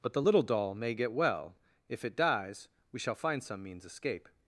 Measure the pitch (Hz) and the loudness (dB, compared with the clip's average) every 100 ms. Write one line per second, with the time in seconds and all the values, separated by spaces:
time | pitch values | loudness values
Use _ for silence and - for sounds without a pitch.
0 | 123 143 170 208 113 110 101 98 117 113 | 0 4 6 6 6 2 0 -2 -4 -2
1 | 120 117 160 87 76 - _ _ _ 120 | -2 2 2 0 -6 -16 _ _ _ -6
2 | 120 101 165 117 95 104 - _ _ 123 | -4 2 2 2 -2 -12 -18 _ _ -6
3 | - 110 160 143 - 98 98 90 87 - | -4 -2 -2 -4 -6 -10 -10 -12 -14 -6
4 | 143 92 - _ | -6 -6 -10 _